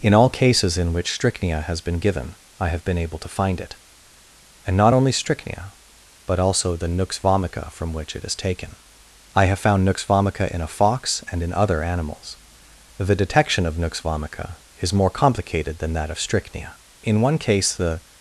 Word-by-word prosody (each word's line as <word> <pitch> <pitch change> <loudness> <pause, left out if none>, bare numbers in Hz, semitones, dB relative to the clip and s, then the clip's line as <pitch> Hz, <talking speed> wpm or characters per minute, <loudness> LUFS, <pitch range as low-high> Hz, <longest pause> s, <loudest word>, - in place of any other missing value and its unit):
In 105 -2 +6
all 120 +4 +8
cases 110 -9 +4
in 85 -1 0
which 85 +1 -1
strychnia 90 -10 -1
has 85 +1 -4
been 85 0 -4
given 100 -2 -2 0.3
I - - -1
have 85 0 -5
been 95 -1 -1
able 85 -2 -5
to - - -12
find 95 -3 -2
it, - - -11 0.9
and 95 -1 0
not 110 +4 +7
only 130 0 +4
strychnia, 95 -3 -3 0.5
but 90 - -1
also 90 -2 +2
the 85 - -5
nux 90 +2 -1
vomica 95 -2 0
from 80 - -8
which 80 -2 -8
it - - -10
is - - -2
taken. 90 -1 -6 0.6
I 95 - +7
have 95 0 +1
found 100 -3 +3
nux 95 0 +1
vomica 100 -2 +2
in 85 - -5
a 80 - -5
fox 105 +9 +1
and 85 -1 -4
in 85 +1 -5
other 90 -4 +1
animals. 85 -3 -6 0.6
The 100 +1 +2
detection 105 0 +3
of 80 -1 -4
nux 85 -2 -3
vomica 75 -2 -6 0.3
is 90 +2 0
more 95 -1 +4
complicated 85 - 0
than 80 +1 -4
that 80 0 -4
of 85 - -8
strychnia. - - -4 0.3
In 110 -1 +2
one 140 +6 +3
case 100 -8 +3
the 85 -3 -3
90 Hz, 190 wpm, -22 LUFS, 85-100 Hz, 0.9 s, all